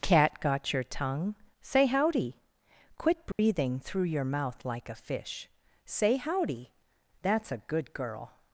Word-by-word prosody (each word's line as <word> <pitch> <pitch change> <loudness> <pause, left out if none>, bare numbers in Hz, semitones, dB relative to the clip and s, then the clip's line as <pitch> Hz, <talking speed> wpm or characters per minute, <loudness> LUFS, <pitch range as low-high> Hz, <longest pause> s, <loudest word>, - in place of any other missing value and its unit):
"Cat 155 -5 +6
got 140 -1 +1
your 130 -2 +1
tongue? 140 - -3 0.3
Say 270 +1 +5
howdy. 275 +5 +2 0.6
Quit 330 0 +1
breathing 155 -13 +2
through 185 +6 -2
your 150 -4 0
mouth 135 -2 -2
like 120 -1 -5
a 115 - -8
fish. 115 - -7 0.3
Say 215 +4 +3
howdy, 275 - -2 0.5
that's 215 -2 +1
a 130 - -2
good 155 +5 -3
girl." - - -7
155 Hz, 140 wpm, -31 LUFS, 130-220 Hz, 0.6 s, Cat